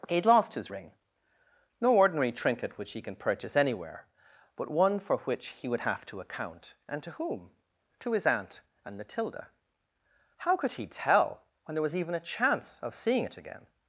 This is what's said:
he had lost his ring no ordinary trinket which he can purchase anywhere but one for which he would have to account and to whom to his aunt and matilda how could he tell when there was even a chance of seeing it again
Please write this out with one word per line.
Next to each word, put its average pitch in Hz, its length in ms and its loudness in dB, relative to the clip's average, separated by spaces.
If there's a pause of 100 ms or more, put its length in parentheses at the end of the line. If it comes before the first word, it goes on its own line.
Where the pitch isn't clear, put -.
he 175 60 0
had 175 100 2
lost 226 280 8
his 104 180 -6
ring 95 240 -12 (880)
no 247 120 6
ordinary 170 380 6
trinket 120 460 -2
which - 160 -8
he 110 80 -8
can 98 140 -8
purchase 107 400 -2
anywhere 107 520 0 (480)
but - 140 -4
one 190 300 4
for 151 200 0
which - 300 -4
he - 200 -10
would 120 120 0
have - 260 -2
to 101 120 -10
account 87 560 -10 (120)
and 147 160 -6
to 170 80 -12
whom 156 400 -8 (500)
to 240 120 -4
his 208 140 0
aunt 110 360 0 (220)
and 101 140 -12
matilda - 500 -6 (920)
how 370 180 2
could 302 200 0
he 107 140 -8
tell - 560 2 (220)
when 156 100 -8
there 156 60 0
was 156 140 0
even 175 200 -2
a 165 40 -2
chance - 600 -2
of 117 140 -6
seeing 226 300 0
it - 120 -10
again - 300 -16 (220)